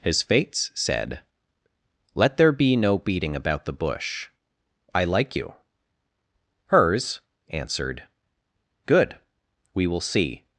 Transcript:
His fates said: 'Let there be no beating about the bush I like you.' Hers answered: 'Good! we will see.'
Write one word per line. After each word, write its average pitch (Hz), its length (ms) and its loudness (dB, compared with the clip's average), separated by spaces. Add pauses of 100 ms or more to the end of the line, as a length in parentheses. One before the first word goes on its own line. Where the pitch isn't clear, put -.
His 82 220 0
fates - 500 -2
said: 60 480 -6 (920)
'Let 123 220 2
there 160 140 6
be 135 240 2
no 104 220 2
beating 82 380 -2
about 73 300 -4
the 73 80 -6
bush - 560 -6 (640)
I 92 120 0
like 95 320 -2
you.' - 180 -6 (1120)
Hers 110 540 2 (280)
answered: 65 540 -8 (840)
'Good! - 320 2 (560)
we 92 120 2
will 87 140 -2
see.' 78 440 -2 (140)